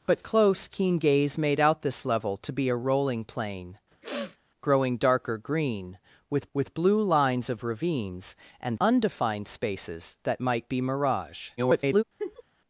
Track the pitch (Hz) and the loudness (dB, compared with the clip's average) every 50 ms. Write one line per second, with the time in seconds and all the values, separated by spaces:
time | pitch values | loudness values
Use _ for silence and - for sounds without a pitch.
0 | _ - 175 - - - - 220 214 202 190 - - - - - 190 185 180 160 | _ 0 0 0 0 0 4 4 6 6 4 2 -4 -12 -2 0 0 2 2 4
1 | 151 151 139 143 143 143 - 160 156 147 143 143 147 151 160 - - 143 - - | 4 4 4 4 4 2 0 0 0 0 2 4 4 4 4 2 -2 -4 -4 -4
2 | - 131 117 110 110 104 98 - - - 131 139 135 127 123 120 120 131 135 139 | -2 0 0 0 0 -2 -4 -4 -6 -6 -4 -2 0 0 0 0 0 0 0 2
3 | 139 139 123 113 110 - - 131 113 104 101 92 90 90 92 - _ _ _ _ | 2 0 -2 -4 -6 -6 -6 -6 -4 -4 -6 -8 -10 -12 -16 -18 _ _ _ _
4 | - - - 240 - - - _ _ _ _ _ - 147 139 135 135 127 123 113 | -14 -8 -8 -8 -8 -8 -12 _ _ _ _ _ 0 2 2 2 2 0 0 2
5 | 139 127 127 123 _ - 113 107 - - 147 160 156 135 113 101 92 90 90 - | 2 2 2 2 _ -4 -6 -6 -4 -4 -2 0 0 -2 -2 -4 -8 -12 -14 -16
6 | _ _ _ _ _ _ 143 139 - _ _ 139 131 - _ 165 170 190 208 214 | _ _ _ _ _ _ -4 -4 -4 _ _ -4 -4 -4 _ 0 2 4 4 4
7 | 214 196 165 147 139 131 127 123 117 - 123 110 123 117 113 107 160 180 165 131 | 2 2 4 4 4 4 2 0 -2 -4 -6 -4 -4 -6 -4 -2 -2 -2 -2 -2
8 | 104 95 90 90 - - - _ - - _ _ - 123 117 104 180 220 247 254 | -4 -4 -8 -10 -12 -14 -18 _ -20 -20 _ _ -6 -6 -2 0 2 2 2 2
9 | 214 190 - - 135 113 107 104 104 - - - - 107 98 92 - - 85 82 | 2 0 0 -2 -2 -2 -2 -4 -8 -10 -8 -4 -4 -4 -4 -6 -8 -10 -10 -10
10 | - - - _ _ 135 117 - 127 127 123 120 - _ 131 127 127 131 135 139 | -12 -16 -20 _ _ -4 -2 -2 -2 -2 -2 -2 -4 _ -4 -2 -2 -2 -2 0
11 | 143 135 120 98 85 73 80 - - - _ - 123 127 151 - - 139 139 202 | 0 0 0 -2 -4 -8 -14 -16 -16 -14 _ -2 2 2 2 2 2 2 2 2
12 | 226 _ _ _ 427 - - - _ _ _ _ _ | 0 _ _ _ -10 -10 -10 -16 _ _ _ _ _